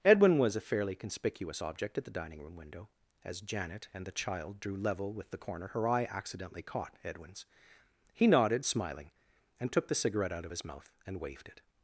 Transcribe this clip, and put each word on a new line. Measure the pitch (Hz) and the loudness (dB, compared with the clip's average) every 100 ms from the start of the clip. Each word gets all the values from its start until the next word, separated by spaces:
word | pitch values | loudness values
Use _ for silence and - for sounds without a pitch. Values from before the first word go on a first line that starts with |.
Edwin | 185 208 196 156 | 10 10 10 8
was | 120 | 6
a | 104 | 2
fairly | - 107 101 | 0 0 0
conspicuous | 95 107 - 113 - 85 73 | -2 -8 -2 -2 -2 -8 -6
object | 80 82 104 - | -8 -6 -6 -6
at | - | -6
the | |
dining | 87 80 78 | -8 -8 -10
room | 76 85 | -14 -14
window. | 76 90 107 _ _ _ - | -14 -14 -16 _ _ _ -10
As | 90 | -10
Janet | 104 107 87 101 - | -6 -4 -4 -8 -12
and | 95 92 | -10 -8
the | |
child | - - 92 78 101 | -6 -4 -6 -6 -8
drew | 101 98 | -8 -2
level | 104 95 101 | -2 -2 -4
with | 107 - | -6 -10
the | 98 | -10
corner | - 85 95 | -10 -10 -6
her | 117 113 | -2 2
eye | 120 120 | 2 0
accidentally | 98 - 95 90 87 | -6 -8 -10 -10 -12
caught | - 117 87 - | -8 -8 -8 -10
Edwin's. | 87 85 82 98 - _ _ - _ _ _ | -10 -10 -14 -16 -20 _ _ -20 _ _ _
He | - 233 | 4 6
nodded, | 147 107 117 | 8 6 2
smiling, | - 120 85 71 73 _ _ _ _ _ | 0 -2 -2 -8 -14 _ _ _ _ _
and | 123 | -2
took | - - | -2 0
the | |
cigarette | - 117 104 92 | -2 0 0 -2
out | 85 | -4
of | 85 | -8
his | 87 | -10
mouth | 85 69 - _ - | -10 -14 -18 _ -10
and | 95 | -8
waved | 73 69 - | -8 -10 -18
it. | - _ _ | -20 _ _